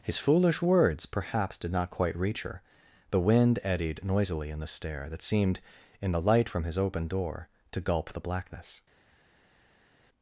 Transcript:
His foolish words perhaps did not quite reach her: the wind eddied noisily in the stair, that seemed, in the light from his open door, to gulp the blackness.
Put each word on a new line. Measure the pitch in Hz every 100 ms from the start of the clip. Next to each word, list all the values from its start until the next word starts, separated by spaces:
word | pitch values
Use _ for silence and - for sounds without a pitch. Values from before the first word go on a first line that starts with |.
His | - -
foolish | - 165 180 156
words | 175 185 113 78
perhaps | - 101 95 113 95 -
did | 87
not | 90 90
quite | - 87 82
reach | 95 110
her: | - - _ _ _ _ _
the | 95
wind | 90 117 120 117
eddied | 98 90 82 78
noisily | 95 98 95 80 76
in | 76
the |
stair, | 78 - 82 73 71
that | 80
seemed, | - 107 95 90 - - - _
in | 98
the | 85
light | 90 117 117
from | 90
his | 82 80
open | 98 90 82
door, | 92 85 78 - _ _
to | 92
gulp | 87 85 -
the | -
blackness. | 85 90 - - - - _ _ _ _ _ _ _ _ _ _ _ _ _ _